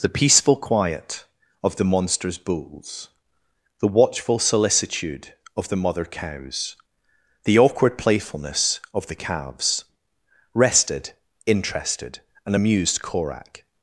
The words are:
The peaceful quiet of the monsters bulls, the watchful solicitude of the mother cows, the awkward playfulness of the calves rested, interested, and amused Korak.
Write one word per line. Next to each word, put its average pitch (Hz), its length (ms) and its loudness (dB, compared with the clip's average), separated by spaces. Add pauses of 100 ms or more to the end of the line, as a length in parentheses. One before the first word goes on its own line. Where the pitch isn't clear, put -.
The 135 80 0
peaceful - 460 4
quiet - 680 -2 (380)
of 95 120 0
the - 80 0
monsters 92 560 0
bulls, - 680 -8 (720)
the 110 60 2
watchful 117 520 4
solicitude 98 960 -2 (220)
of - 140 -6
the 104 60 -2
mother 87 300 -2
cows, 69 720 -10 (680)
the 107 160 6
awkward 127 400 4
playfulness 76 800 -2 (160)
of 98 100 -4
the - 80 -12
calves - 680 -6 (720)
rested, 113 560 2 (340)
interested, - 720 -2 (300)
and 101 80 -2
amused 101 480 2
Korak. - 640 -6 (180)